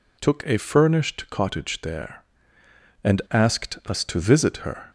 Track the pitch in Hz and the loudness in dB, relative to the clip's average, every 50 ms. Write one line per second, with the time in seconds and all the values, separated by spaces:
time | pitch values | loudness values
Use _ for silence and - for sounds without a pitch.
0 | _ _ _ _ - 147 143 - - - 113 104 - - - 147 156 160 160 160 | _ _ _ _ 0 0 0 0 -2 -2 -2 -2 -2 2 4 4 4 6 4 2
1 | 143 - - - - _ - - 98 95 - 82 76 - - - - 80 80 78 | 0 -2 -6 -10 -16 _ -4 -2 -2 -2 -2 -6 -8 -8 -10 -8 -8 -8 -8 -8
2 | 57 - - - _ _ _ _ _ _ _ _ _ _ _ _ _ _ _ _ | -10 -12 -14 -20 _ _ _ _ _ _ _ _ _ _ _ _ _ _ _ _
3 | - 101 98 95 - _ - 113 110 117 - - - - - - _ - 95 - | 0 2 2 2 0 _ 2 2 4 2 2 -2 -8 -10 -14 -14 _ -8 -6 -6
4 | - - - 85 80 101 135 156 151 95 - - - 76 - - - - | -6 -4 -4 -2 4 4 4 6 6 0 -2 -2 -10 -10 -10 -10 -14 -18